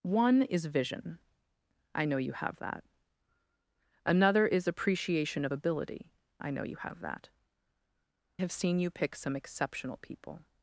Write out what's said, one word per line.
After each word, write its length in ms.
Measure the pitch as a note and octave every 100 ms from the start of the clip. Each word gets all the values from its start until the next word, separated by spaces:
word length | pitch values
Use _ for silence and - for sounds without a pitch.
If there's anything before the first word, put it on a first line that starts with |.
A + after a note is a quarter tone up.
One 380 | F3+ G#3+ A#3+ C4
is 240 | C4 F3
vision. 540 | D#3+ D3 B2+ - E3+ E3+ _ _ _ _ _ _ _
I 120 | -
know 120 | D3+ C#3
you 140 | C3
have 260 | C#3 - E3
that. 260 | F#2+ - _ _ _ _ _ _ _ _ _ _ _ _
Another 440 | - F3 G3 G#3 G#3+
is 200 | F#3 F3
appreciation 800 | F3 - F#3 - E3 D3+ D3+
of 80 | C#3
ability. 640 | C#3+ E3+ E3 - - - _ _ _
I 120 | C#3+
know 120 | C3
you 140 | G#2 -
have 240 | - -
that. 260 | D#2+ - - _ _ _ _ _ _ _ _ _ _ -
have 160 | F3+
seen 260 | - F3+ F3+
you 140 | F3
pick 240 | - D3 -
some 200 | C#3 C#3
exceptional 640 | - - C#3+ - B2+ -
people. 460 | - - - D#3+ - _